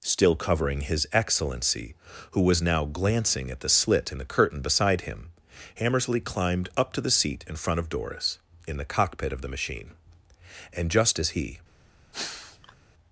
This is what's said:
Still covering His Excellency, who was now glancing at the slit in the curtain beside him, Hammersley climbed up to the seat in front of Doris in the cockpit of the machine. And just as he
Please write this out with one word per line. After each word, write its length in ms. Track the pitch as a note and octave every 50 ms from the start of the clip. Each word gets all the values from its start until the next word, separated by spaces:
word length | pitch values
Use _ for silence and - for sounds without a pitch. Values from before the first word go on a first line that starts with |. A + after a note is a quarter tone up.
| -
Still 320 | - - - G2 F2 E2
covering 460 | D2 - - F2 D#2 C#2+ C#2+ C#2 C#2+
His 260 | C#2+ D2 E2 D#2 - - -
Excellency, 800 | A2 A2+ - - - D#2 C#2+ C2 A#1+ - - - A#1 A#1 - - _ - - - - - -
who 100 | - G2+
was 180 | F2+ F2+ F2+ E2
now 260 | E2+ F2 E2+ D#2+ D2+
glancing 640 | D2 D2 E2+ F#2 G2+ A2+ A#2 A2 - - - C2 B1+
at 80 | B1+ -
the 100 | - D2+
slit 420 | - - - A2+ G#2 C#2+ - -
in 60 | D2
the 80 | C2+ B1
curtain 360 | - - - A2 - - C#2+
beside 400 | C2 - - - G#2 G2+ F#2+ D#2+
him, 300 | - - A1 G#1 A1 - - _ _ _ - - - - -
Hammersley 420 | - A2+ A#2+ C3 B2+ B2+ - A#2+ A#2+
climbed 500 | - - - - F#2 F2 F2+ F2+ F2+ - -
up 160 | - C3 - -
to 80 | C3
the 100 | B2 C3
seat 340 | - - - D2+ C2+ - -
in 80 | - D#2+
front 240 | D#2 - F#2 E2 E2
of 80 | E2
Doris 520 | D#2+ D2 B1+ A1 - - - - - - - _ _ - - -
in 100 | - D2+
the 80 | C#2 C2+
cockpit 460 | - - - G2+ F#2 - - - C#2
of 100 | C2+ B1+
the 60 | C2
machine. 440 | B1+ C2 - - - C2 G#1+ - - - - _ - - - _ _ - _ - - - - - - -
And 160 | F2 E2+ E2
just 280 | D#2+ A2 A#2 - - -
as 120 | D#2+ -
he 300 | - F2 C#2 - - - - - _ _ - - _ _ - _ - - - - - - - - - - - - - _ _ _ _ _ _ _